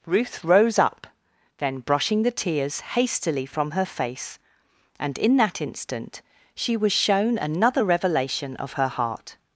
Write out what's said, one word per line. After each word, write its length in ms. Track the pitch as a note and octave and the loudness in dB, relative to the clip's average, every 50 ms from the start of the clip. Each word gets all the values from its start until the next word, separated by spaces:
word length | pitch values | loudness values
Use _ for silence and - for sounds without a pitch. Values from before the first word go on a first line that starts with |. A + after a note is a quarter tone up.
| _ | _
Ruth 380 | E3 E3+ G#3+ B3 - - - - | 2 0 0 2 0 -6 -8 2
rose 360 | E3 F3+ G3+ A3+ A#3 G#3+ - | 6 6 6 6 6 4 4
up, 280 | D#3 A2 - _ - - _ _ _ _ _ _ _ _ _ _ | 4 4 2 _ -20 -20 _ _ _ _ _ _ _ _ _ _
then, 200 | C#3+ C3+ C3+ C3 | -4 -4 -4 -6
brushing 440 | B2 - C#3+ C#3+ - - G#3+ G#3+ A3 | 0 2 2 2 2 0 0 2 2
the 80 | A#3+ | 0
tears 480 | A#3 - - F#3 D#3+ D3 C#3 D3 - - | -2 -2 -4 -2 0 0 -2 -2 -4 -8
hastily 680 | - - - A#3+ B3+ A#3 - - - F3 D3 C3+ C3 | -10 -2 0 0 0 0 -2 -2 -2 -2 -2 -2 -4
from 260 | C3+ - D#3 D3 D3+ | -4 -2 -4 -2 -2
her 140 | D3 F#3+ F#3+ | 0 -2 -2
face, 540 | - - - C3+ A#2+ B2+ - - - - _ _ _ _ _ _ _ _ _ _ _ _ _ | -2 -2 -4 -4 -4 -4 -8 -12 -14 -14 _ _ _ _ _ _ _ _ _ _ _ _ _
and 180 | - D3 C3+ | -6 -6 -2
in 200 | - - A#3 C4 | 0 2 4 4
that 240 | C4+ A3+ F#3+ - - | 4 4 2 0 -6
instant 600 | D#3+ C3 - - - - B2+ A2+ A#2+ - - - _ _ _ _ _ _ _ | -8 -6 -6 -12 -10 -8 -8 -8 -8 -10 -14 -20 _ _ _ _ _ _ _
she 200 | - - - A#3 | -8 -4 -2 0
was 160 | G#3+ G#3 G#3 | 0 0 0
shown 460 | - - - - G3 G3 G#3+ A#3 A#3+ | 2 2 2 2 2 2 2 0 0
another 460 | - - D3+ D3+ E3+ G#3 B3 - - A3 | 0 -2 -2 0 2 2 2 2 2 2
revelation 720 | F#3 F3 E3+ - F3+ E3 C#3 C3 C#3 - - D3 C3+ C3 | 2 2 2 2 0 0 0 0 -2 -4 -6 -6 -8 -6
of 160 | - C#3+ C3 - | -8 -8 -6 -2
her 140 | - C3+ | -2 -2
heart. 500 | C3 - - A#2+ A#2 G#2+ - _ - - _ _ _ _ | 0 0 -2 -2 -2 -2 -8 _ -18 -20 _ _ _ _